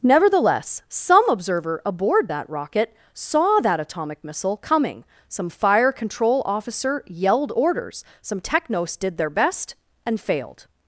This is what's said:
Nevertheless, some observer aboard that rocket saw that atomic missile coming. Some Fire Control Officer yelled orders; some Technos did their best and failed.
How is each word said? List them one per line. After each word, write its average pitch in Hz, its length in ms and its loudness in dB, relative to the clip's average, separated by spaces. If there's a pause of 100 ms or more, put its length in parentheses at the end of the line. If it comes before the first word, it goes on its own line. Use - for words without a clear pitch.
Nevertheless, 269 840 4
some 415 400 4
observer 175 560 -2
aboard 202 440 0
that 147 220 -6
rocket 151 440 -2 (220)
saw 370 460 2
that 180 200 2
atomic 151 420 -8
missile 185 380 -6
coming. 190 460 0 (240)
Some 175 220 -6
Fire 220 420 2
Control 240 520 -2
Officer 233 640 -4
yelled 190 480 0
orders; 269 500 -2 (160)
some 196 200 -8
Technos 185 560 -4
did 190 220 -4
their 156 120 -2
best 226 460 -2 (280)
and 226 160 -4
failed. 127 460 -6 (220)